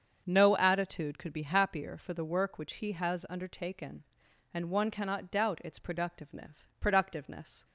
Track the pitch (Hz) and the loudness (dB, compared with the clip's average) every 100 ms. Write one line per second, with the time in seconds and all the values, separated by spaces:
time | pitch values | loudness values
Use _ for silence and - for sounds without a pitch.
0 | _ _ - 190 202 208 185 190 190 - | _ _ 2 8 8 8 4 4 0 -2
1 | 147 147 165 151 143 190 196 151 - 160 | -4 -4 -8 -6 2 2 2 0 -6 -8
2 | - 170 156 180 190 - 151 - 208 170 | -6 -6 -2 0 0 -4 -10 -6 -6 -2
3 | 175 180 - 180 180 - 175 - 143 147 | -2 -2 -6 -8 -8 -6 -6 -6 -10 -12
4 | - _ _ _ _ 175 170 190 214 208 | -18 _ _ _ _ -6 0 2 0 0
5 | 196 196 185 202 220 175 156 - - 165 | -4 -4 -2 0 0 0 -8 -10 -6 -2
6 | 170 - 143 160 156 - - _ 208 190 | -4 -6 -14 -12 -14 -20 -20 _ 4 4
7 | 180 151 - 80 156 - - | 2 -8 -8 -12 -12 -16 -18